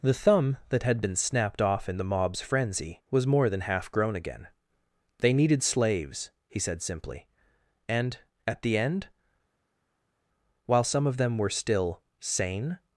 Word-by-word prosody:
The 135 0 +4
thumb 135 -4 +4
that 125 -3 0
had 120 -1 +2
been 105 -4 -3
snapped 105 +1 +1
off 100 -1 +1
in 95 -1 -5
the 95 - -3
mob's 95 0 -1
frenzy 100 - -2
was 130 -1 +3
more 140 -3 +5
than 95 -2 -3
half 95 0 -3
grown 110 0 +1
again. 85 - -9 0.7
"They 120 - +5
needed 145 +1 +4
slaves," 110 - 0 0.2
he - - -7
said 85 -1 -2
simply. 90 -3 -8 0.6
"And 120 +2 -1 0.3
at 110 - -3
the 115 -2 +2
end, 155 - -1 1.6
while 120 0 +5
some 140 +4 +1
of 130 -2 -1
them 120 -3 +1
were 100 -2 +1
still 95 -7 -1 0.2
sane?" 110 - -2
115 Hz, 155 wpm, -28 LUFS, 95-130 Hz, 1.6 s, more